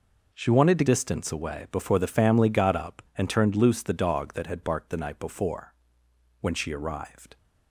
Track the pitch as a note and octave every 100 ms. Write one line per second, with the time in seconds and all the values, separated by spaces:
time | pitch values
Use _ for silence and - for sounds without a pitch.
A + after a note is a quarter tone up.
0 | _ _ _ - - A#2+ D#3 F3 C#3 B2
1 | - D#2+ - D#2 D2+ D2 D2+ F#2+ - G2
2 | F2+ - A2 A#2 A2+ G#2+ F#2+ E2+ E2 -
3 | _ - F#2+ - G#2+ G2+ A#2+ A#2 - E2+
4 | F2+ D2 D2 - E2 E2+ - D#2 _ E2
5 | D2 D2 E2 - F#2 - - _ _ _
6 | _ _ _ _ F#2 E2+ - D2 D2+ D2
7 | - - - - _ _ _